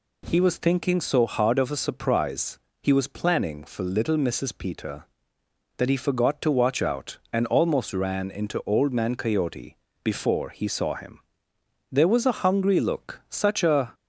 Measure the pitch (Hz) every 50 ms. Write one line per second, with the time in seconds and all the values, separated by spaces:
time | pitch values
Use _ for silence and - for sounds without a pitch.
0 | _ _ _ _ - - - 175 180 185 - - - 170 180 175 - 180 180 180
1 | - - - 127 117 113 - - 107 110 123 131 131 123 147 139 - - 127 _
2 | - 135 120 90 76 71 67 65 - - - _ _ _ _ _ - 143 139 135
3 | 127 - _ - - 175 175 147 101 80 73 73 73 - - - 92 90 95 104
4 | 117 147 160 156 139 127 - - 143 127 - _ - 95 82 - - 80 71 73
5 | - _ _ _ _ _ _ _ _ _ _ _ _ _ _ - 123 127 135 127
6 | - 147 131 120 120 135 147 _ - 156 143 127 120 127 - - 95 78 71 69
7 | - - - - _ _ - 113 117 - 117 135 170 170 156 135 110 - - 92
8 | 95 95 95 95 95 95 - 104 104 101 - 110 - 104 104 113 143 143 127 120
9 | 113 117 127 127 - 117 107 98 87 - - 65 60 - - _ _ _ _ _
10 | _ 113 101 - - 123 95 80 69 67 - - 104 101 - - 90 78 71 67
11 | - - - - _ _ _ _ _ _ _ _ _ _ _ _ _ _ 131 135
12 | 160 180 220 240 226 262 226 - - 190 196 196 185 196 196 165 120 101 78 -
13 | _ - - - _ _ - - - 202 208 - - 165 151 143 127 117 - _
14 | _